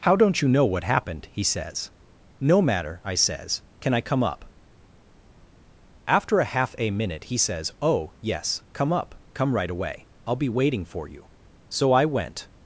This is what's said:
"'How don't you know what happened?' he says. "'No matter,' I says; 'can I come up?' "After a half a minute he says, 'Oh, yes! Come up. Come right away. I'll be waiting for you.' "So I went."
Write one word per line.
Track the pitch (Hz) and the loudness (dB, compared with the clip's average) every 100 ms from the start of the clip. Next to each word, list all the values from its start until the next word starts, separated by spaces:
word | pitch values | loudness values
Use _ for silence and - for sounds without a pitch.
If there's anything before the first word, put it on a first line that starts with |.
"'How | 185 | 4
don't | 190 208 - | 6 4 4
you | 139 | 4
know | 135 | 4
what | 127 90 | 4 2
happened?' | 85 131 - 82 - | 0 0 0 -10 -8
he | - | -4
says. | 98 - 80 - - _ - - - - | -4 -4 -6 -10 -12 _ -20 -20 -20 -4
"'No | 135 190 | 2 4
matter,' | 160 95 78 87 | 4 2 -2 -8
I | 101 | -6
says; | 95 - - - - - - | -2 -2 -2 -8 -10 -10 -6
'can | 139 | 0
I | 120 | 0
come | - 131 | 0 0
up?' | 107 67 - - - - - - - - - - - - - - - - - | 0 -2 -16 -20 -20 -20 -20 -20 -20 -20 -20 -20 -20 -20 -20 -20 -20 -12 0
"After | 170 - 202 | 0 2 2
a | |
half | 120 127 131 - | 2 0 0 -2
a | 110 | -2
minute | 101 107 78 | 0 -2 -4
he | - 120 | -6 -2
says, | - 85 78 - | -2 -2 -8 -2
'Oh, | 151 117 80 - | 0 0 -2 -8
yes! | 107 80 - - - | -6 -4 -4 -8 -10
Come | - 139 | -4 -2
up. | 175 - - - | -2 -4 -14 -18
Come | - 139 | -2 0
right | 113 90 | 0 -2
away. | 87 85 69 - - | -4 -4 -6 -16 -14
I'll | - | -6
be | 127 139 | -2 0
waiting | 117 139 120 | 2 2 0
for | 85 87 76 | -6 -8 -10
you.' | 71 - - - - - | -14 -20 -20 -20 -20 -12
"So | - 135 | 0 4
I | 127 | 4
went." | 156 131 67 - - - | 4 0 -4 -10 -18 -20